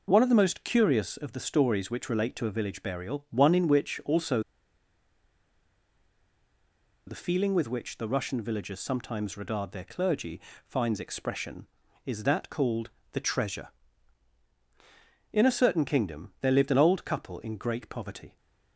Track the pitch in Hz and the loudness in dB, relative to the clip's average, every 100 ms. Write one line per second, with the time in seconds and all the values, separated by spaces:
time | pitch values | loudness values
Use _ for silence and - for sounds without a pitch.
0 | - 202 247 233 190 - - 233 208 120 | 6 4 6 6 4 0 0 2 4 4
1 | 101 - 139 127 - 156 131 101 95 120 | 0 -10 -10 -8 0 2 4 2 -2 -6
2 | - 113 113 - 113 101 104 95 104 90 | -2 0 -2 -2 -4 -2 -4 -4 -8 -8
3 | 92 143 _ 113 143 180 175 143 - - | -6 -8 _ 4 6 6 4 4 2 -10
4 | - 165 - 120 - _ _ _ _ _ | -2 -2 0 -2 -2 _ _ _ _ _
5 | _ _ _ _ _ _ _ _ _ _ | _ _ _ _ _ _ _ _ _ _
6 | _ _ _ _ _ _ _ _ _ _ | _ _ _ _ _ _ _ _ _ _
7 | - 110 - 180 196 190 120 120 - - | -16 -8 -2 0 2 0 0 -4 -6 -8
8 | 113 131 - 123 107 107 95 98 - 127 | -2 -2 -2 -4 -2 -4 -4 -10 -4 -6
9 | - 110 104 - 98 107 98 95 87 - | -4 -4 -4 -6 -6 -6 -6 -10 -12 -4
10 | 185 151 85 82 - - _ 135 120 101 | -2 -2 -6 -12 -16 -20 _ -2 0 -2
11 | 92 - - 104 - 90 98 _ _ _ | -4 -8 -8 -8 -10 -12 -18 _ _ _
12 | - 107 110 170 - - 127 113 113 _ | -8 -4 0 -2 -4 -2 0 0 -6 _
13 | _ 143 - - 104 - - _ _ _ | _ -6 -4 -2 -4 -6 -14 _ _ _
14 | _ _ _ _ _ _ _ _ _ _ | _ _ _ _ _ _ _ _ _ _
15 | _ _ _ 208 254 - 247 170 143 139 | _ _ _ 2 2 4 2 4 2 2
16 | 95 73 92 _ 131 131 135 131 160 185 | 0 -6 -14 _ 2 4 4 4 4 2
17 | - 151 - - 110 107 120 117 - - | -4 -8 -6 -10 -8 -6 -4 -4 -6 -10
18 | 101 - - _ _ _ _ | -10 -12 -18 _ _ _ _